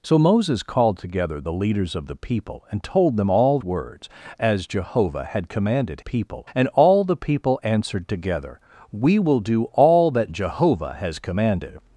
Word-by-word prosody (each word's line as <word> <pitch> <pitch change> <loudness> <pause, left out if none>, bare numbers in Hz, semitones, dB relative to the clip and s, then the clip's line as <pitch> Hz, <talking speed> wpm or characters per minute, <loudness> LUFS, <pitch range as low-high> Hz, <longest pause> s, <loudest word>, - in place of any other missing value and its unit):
So 160 - +4
Moses 165 - +3
called 115 -6 +1
together 90 -5 -5
the 80 +3 -7
leaders 100 -2 -2
of 80 -6 -7
the - - -10
people - - -7
and 105 0 -6
told 175 - +2
them 100 -1 +1
all 130 +8 +4
words, 90 0 -8 0.3
as 105 -7 0
Jehovah - - -2
had 85 - -6
commanded 115 +5 -2
people. 115 -4 -7
And 130 +1 +2
all 190 +8 +7
the 180 -2 0
people 140 -4 -1
answered 105 -4 -2
together, 85 -7 -6 0.3
"We 145 - +3
will 150 - +3
do 115 +2 0
all 165 +4 +6
that 115 -3 -1
Jehovah 80 - -1
has 80 -2 -5
commanded." 100 +1 -3
110 Hz, 165 wpm, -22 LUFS, 95-145 Hz, 0.3 s, all